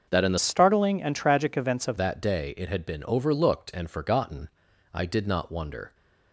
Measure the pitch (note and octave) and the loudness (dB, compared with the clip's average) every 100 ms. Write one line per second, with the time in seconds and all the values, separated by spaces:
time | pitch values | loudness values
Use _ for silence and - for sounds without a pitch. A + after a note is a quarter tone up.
0 | _ F2+ F#2 F#2 - - F#3 G#3 G3+ G3 | _ 2 4 2 0 6 6 6 2 0
1 | D3 C#3+ D3+ C#3+ D3 - B2+ B2+ - G2 | -2 0 2 4 2 -2 0 -2 -2 -2
2 | F#2 - G#2 F2+ C#2+ - F2 F#2+ D#2 D#2+ | -2 0 -2 -2 -4 -6 -4 -4 -4 -8
3 | C#2 B2 C#3+ D3 D#3+ D2 - F2 E2 - | -2 0 0 2 2 0 -6 -8 -6 -6
4 | D#2 A#2+ A#2 D2+ D2+ _ _ _ _ E2+ | 0 0 0 -10 -14 _ _ _ _ -6
5 | F2+ A2 G2+ F2+ - E2+ D2+ B1+ - _ | -2 -2 0 -2 -2 -6 -6 -8 -12 _
6 | _ _ _ | _ _ _